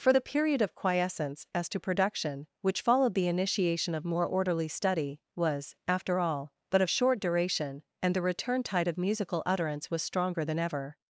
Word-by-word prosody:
For 260 - +7
the 265 0 +5
period 290 -1 +1
of 200 - +1
quiescence 180 -6 -1
as 175 -2 -1
to - - -3
production, 180 -7 -1
which 190 -1 +1
followed 245 -2 +4
the 185 -2 +2
initiation 175 -2 +1
of 155 +1 -4
more 170 0 +1
orderly 175 -4 0
study, 150 -6 -1 0.2
was, 150 -5 -1
after 180 0 +1
all, 150 -4 -2 0.2
but 190 - +5
of 185 -3 +3
short 255 +5 +4
duration, 175 -6 0 0.2
and 180 0 +2
the 185 - 0
return 240 +8 0
tide 180 -7 0
of 170 - -1
musical 185 -2 -1
utterance 160 -5 -1
was 165 -1 -1
stronger 180 -1 -1
than 155 +1 -2
ever. 150 -4 -3
180 Hz, 185 wpm, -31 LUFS, 160-190 Hz, 0.2 s, For